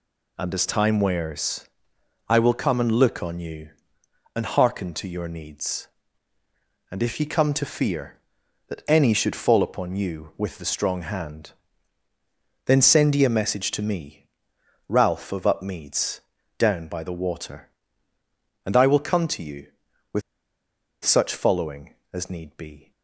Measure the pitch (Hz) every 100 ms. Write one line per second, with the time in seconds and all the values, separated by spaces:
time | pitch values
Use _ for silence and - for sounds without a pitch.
0 | _ _ _ - 90 92 - 110 107 107
1 | 98 90 80 73 - - - _ _ _
2 | _ _ _ 117 117 117 147 123 120 113
3 | 127 - 87 85 82 78 78 _ _ _
4 | _ _ _ 113 117 - 123 - 92 82
5 | 95 87 85 82 78 73 - - - _
6 | _ _ _ _ _ _ _ _ _ 95
7 | 117 - 151 - 151 143 147 - 120 82
8 | 71 _ _ _ _ _ _ - - 156
9 | 131 107 107 - - 113 92 - 90 95
10 | 95 80 80 - 101 - 87 - 98 92
11 | 82 98 78 76 - _ _ _ _ _
12 | _ _ _ _ _ _ - 135 - 156
13 | 151 143 135 113 104 104 - - 107 95
14 | 71 - _ _ _ _ _ _ - 117
15 | 107 82 - 95 101 - 98 90 73 -
16 | - - _ _ _ _ 113 87 82 85
17 | 82 90 90 85 - 76 - _ _ _
18 | _ _ _ _ _ _ - 113 135 143
19 | 143 175 165 - 78 71 - _ _ _
20 | _ 104 - _ _ _ _ _ _ _
21 | - - - - 113 90 80 71 73 _
22 | _ 90 - 87 78 - 78 73 _ _